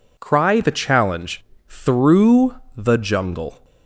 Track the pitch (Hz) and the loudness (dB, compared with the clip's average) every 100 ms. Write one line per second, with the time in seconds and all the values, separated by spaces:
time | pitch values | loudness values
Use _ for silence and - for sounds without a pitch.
0 | _ _ - 147 170 226 175 - - 131 | _ _ -2 0 2 0 -2 -4 0 0
1 | 101 85 87 - _ - _ - - 123 | 0 -4 -10 -16 _ -20 _ -6 -2 2
2 | 139 180 220 247 254 - - - 107 117 | 4 4 4 4 0 -4 -20 -6 -2 -2
3 | 104 101 92 85 78 - _ _ | 0 -4 -4 -8 -10 -14 _ _